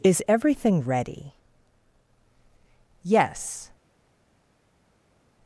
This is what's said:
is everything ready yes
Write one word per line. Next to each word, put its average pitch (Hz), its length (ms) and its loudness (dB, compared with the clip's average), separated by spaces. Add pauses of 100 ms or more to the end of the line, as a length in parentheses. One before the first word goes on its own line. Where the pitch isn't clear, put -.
is 185 240 4
everything 226 540 2
ready 127 540 -6 (1700)
yes - 680 -2 (1800)